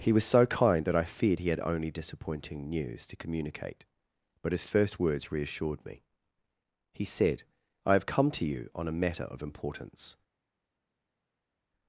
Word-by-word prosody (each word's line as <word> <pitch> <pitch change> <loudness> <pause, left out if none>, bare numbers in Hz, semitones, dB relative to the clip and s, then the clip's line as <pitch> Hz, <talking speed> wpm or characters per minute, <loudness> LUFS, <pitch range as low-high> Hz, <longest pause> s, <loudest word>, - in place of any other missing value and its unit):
He 115 - +3
was 110 0 +6
so 120 +1 +8
kind 85 -8 +4
that 90 - +2
I 85 - +5
feared 95 +1 +1
he 90 -1 -1
had 80 - +1
only 80 -1 -2
disappointing 75 -2 -7
news 75 -6 -5
to - - -13
communicate, 80 -2 -7 0.6
but 85 - -2
his 90 -1 0
first 105 -1 +3
words 80 -5 0
reassured 75 0 -4
me. - - -14 0.9
He - - -5
said: - - +2 0.4
"I 100 - +6
have 100 -1 +4
come 140 +2 +4
to 85 - -1
you 65 -6 -5
on 85 0 -5
a - - -2
matter 85 +1 -1
of - - -11
importance. 75 -1 -8
85 Hz, 160 wpm, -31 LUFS, 75-90 Hz, 0.9 s, so